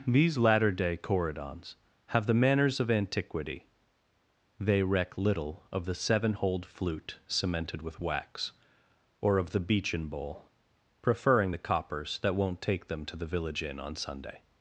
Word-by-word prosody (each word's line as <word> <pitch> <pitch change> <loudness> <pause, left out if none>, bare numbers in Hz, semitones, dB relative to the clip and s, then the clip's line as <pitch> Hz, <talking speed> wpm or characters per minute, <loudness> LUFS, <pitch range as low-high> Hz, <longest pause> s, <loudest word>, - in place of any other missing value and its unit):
These 145 +5 +5
latter 110 -2 +6
day 90 -2 -1
Corydons 80 -6 -3 0.3
have 115 -2 +2
the 115 - +3
manners 135 +3 +5
of 125 -2 0
antiquity: 105 -4 -2 0.9
they 100 -1 +3
reck 95 -1 0
little 90 -7 -1
of 95 -2 -3
the 90 -1 -3
seven 110 +3 +2
holed 95 -3 -1
flute 90 -4 -6
cemented 80 -4 -1
with 80 -1 -9
wax, - - -3 0.7
or 100 -2 +4
of 90 -3 -3
the 100 - +1
beechen 85 -4 0
bowl, - - -9 0.5
preferring 120 -5 +4
the 85 - -4
coppers 75 0 -2
that 100 -2 +1
won't 95 -2 -1
take 100 -4 -2
them 75 -2 -6
to 85 - -8
the 85 0 -6
village 80 -3 -3
inn 70 -1 -6
on 70 +2 -8
Sunday. 70 -3 -8
95 Hz, 155 wpm, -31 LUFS, 80-110 Hz, 0.9 s, latter